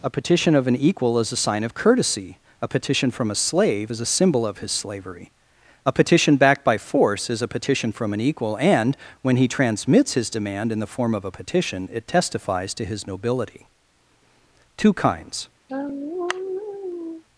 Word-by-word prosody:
A - - -2
petition 170 -2 +2
of 135 -2 +3
an 125 - +3
equal 125 -5 +1
is 110 -2 -1
a 125 - -5
sign 105 -2 0
of 115 - -6
courtesy; 110 - +2 0.2
a - - -4
petition 135 -2 0
from 120 -2 -3
a 105 - -5
slave 105 +3 +1
is 115 - -6
a 115 - -6
symbol 170 -12 +3
of 100 - -7
his - - -9
slavery. 95 -3 -6 0.5
A - - +3
petition 160 -3 +5
backed 140 0 +5
by - - +3
force 100 +1 +1
is 120 0 -3
a 120 - -2
petition 130 -4 -1
from 105 -1 -5
an 105 - -3
equal 120 -5 -2
and, 145 -6 +3 0.3
when 130 -2 +2
he 130 -1 +4
transmits 130 - +2
his 120 -5 -1
demand 105 +1 -4
in 110 - -3
the 105 - -4
form 115 -3 -2
of 100 - -8
a 95 - -8
petition, 95 - -3
it 115 - -8
testifies 100 - -1
to 115 - -6
his 105 -2 -8
nobility. 120 +7 -5 1.1
Two 215 -1 +5
kinds - - -3
115 Hz, 175 wpm, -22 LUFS, 105-140 Hz, 1.1 s, petition